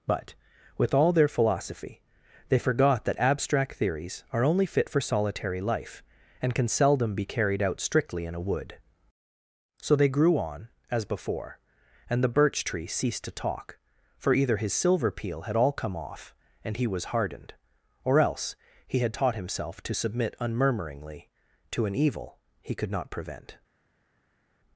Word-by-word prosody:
But, - - -2 0.4
with - - +1
all 155 +6 +6
their 155 -3 +7
philosophy, 115 -6 -1 0.5
they 130 - +5
forgot 130 -1 +3
that - - -1
abstract 135 +1 +2
theories 80 +3 -4
are 115 - +1
only 175 +8 +4
fit 180 - 0
for 140 - +1
solitary 105 -5 -1
life, 100 - -4 0.4
and 125 -1 -1
can 125 - +2
seldom 135 -3 +4
be 100 0 -3
carried 100 -3 0
out 95 -2 0
strictly 85 -1 0
in 85 0 -8
a - - -6
wood. 95 +3 -5 1.0
So 150 - +4
they 145 -1 +5
grew 155 +5 +4
on, 80 - -6 0.2
as 115 -3 -1
before, 100 -5 -6 0.5
and 120 +1 +1
the 125 - +4
Birch 145 +4 +4
tree - - -4
ceased - - -1
to - - -7
talk, - - -6 0.4
for 135 - +2
either 130 -4 +3
his 105 0 -2
silver 180 - +3
peel 90 -1 -7
had 105 +1 -6
all 120 +5 +5
come 115 -8 -5
off, 80 -4 -10 0.3
and 110 0 -5
he 125 -1 +1
was 95 -4 -3
hardened; - - -3 0.5
or - - +5
else, - - +1 0.3
he 130 - 0
had 120 -1 -1
taught 130 -2 +1
himself 90 -4 -5
to - - -4
submit 115 0 -1
unmurmuringly 105 - -2 0.4
to 115 - 0
an 100 - -3
evil 150 -1 -1 0.2
he - - -6
could - - -4
not - - -4
prevent. - - -10
115 Hz, 165 wpm, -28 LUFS, 100-135 Hz, 1.0 s, their